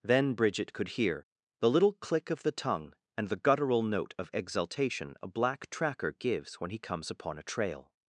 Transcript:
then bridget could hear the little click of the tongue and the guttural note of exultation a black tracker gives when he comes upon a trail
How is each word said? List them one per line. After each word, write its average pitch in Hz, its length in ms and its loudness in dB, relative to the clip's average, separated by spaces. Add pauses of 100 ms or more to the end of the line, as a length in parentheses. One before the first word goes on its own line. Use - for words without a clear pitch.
then 131 300 4
bridget 107 400 2
could 98 160 -4
hear 85 340 0 (360)
the 117 100 6
little 180 240 6
click - 360 -2
of 160 140 -2
the 151 80 2
tongue 80 440 -4 (220)
and 107 100 -2
the 104 80 0
guttural 131 460 4
note 104 360 0
of 90 140 -6
exultation 90 880 -2
a 95 60 -10
black 120 420 -2
tracker 135 420 -2
gives 92 420 -4
when 90 160 -6
he 110 80 -8
comes 85 320 -6
upon 78 280 -8
a 76 40 -14
trail 82 500 -4 (160)